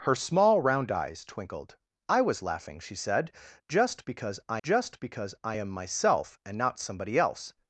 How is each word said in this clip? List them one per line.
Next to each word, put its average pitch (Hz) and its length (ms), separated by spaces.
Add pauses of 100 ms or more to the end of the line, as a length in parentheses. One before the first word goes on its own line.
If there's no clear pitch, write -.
Her 131 100
small 196 460
round 131 300
eyes 82 320
twinkled. 92 540 (320)
"I 233 120
was 180 200
laughing," 82 380
she - 160
said, 110 360 (380)
"just 214 340
because 110 360 (100)
I 113 140
just 226 340
because 107 360 (100)
I 110 120
am 104 120
myself 92 800
and 101 100
not 120 240
somebody 98 380
else." - 340 (180)